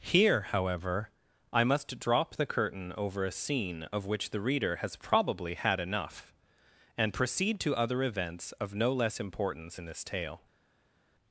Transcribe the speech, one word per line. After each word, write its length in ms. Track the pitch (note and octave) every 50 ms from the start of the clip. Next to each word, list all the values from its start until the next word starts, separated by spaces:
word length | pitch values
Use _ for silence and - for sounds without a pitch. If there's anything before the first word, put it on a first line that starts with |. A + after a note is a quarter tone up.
| -
Here, 380 | - - F3 G#3+ G#3+ D3+ G#2+
however, 720 | F#2+ - - G2 F#2 F#2 F2+ E2+ F#2 F#2 F2+ G2+ G#2+ - _ _ _ _ _ _ _ _ -
I 100 | A#2 A#2+
must 360 | B2 C#3 D3 - - C3+ B2
drop 360 | - A#2+ A#2+ C3+ E3 - -
the 120 | - D3
curtain 440 | - - B2+ A2 G2 - F#2+ F#2 F2+ D#2+
over 260 | - G2+ G2+ F#2 G2 F#2+
a 80 | F#2+
scene 520 | - - - - D3 C3 G#2 F2+ E2+ D#2+ D#2+ - -
of 140 | G#2+ G2
which 240 | G2 G#2+ G#2 - -
the 100 | - G#2
reader 360 | G2+ B2 C#3+ C3+ A2 F2+ F2
has 180 | - - G2+ -
probably 580 | - - - A2 A2 G#3+ D3 G2+ F#2 F#2 E2+ E2+
had 260 | - - A2 G2 F2+
enough, 540 | F2 F2+ G2+ G2+ E2 - - - - - _ _ _ _ _ _ _ _ _ _ - _ _
and 160 | - A2+ G#2+ -
proceed 460 | - B2+ B2+ - - F#3+ G#3 A3+ F#3
to 140 | - D#3 C3+
other 260 | - A#2+ A#2 B2+ B2+
events 500 | C3 B2+ G#2 G#2 F2+ E2+ E2+ E2+ - - -
of 200 | _ G#2+ G2 G2
no 200 | G#2 A2+ B2 C3+
less 260 | B2+ A#2+ A2 - -
importance 600 | G#2+ G2 - - G2+ F#2+ C#2+ D2 D#2+ E2+ -
in 100 | - E2+
this 180 | E2 D#2 - -
tale. 360 | - - F#2 E2+ D2+ D#2 - _ _ _ _ _ _ _ _ _ _ _ _ _ _ _ _ _ _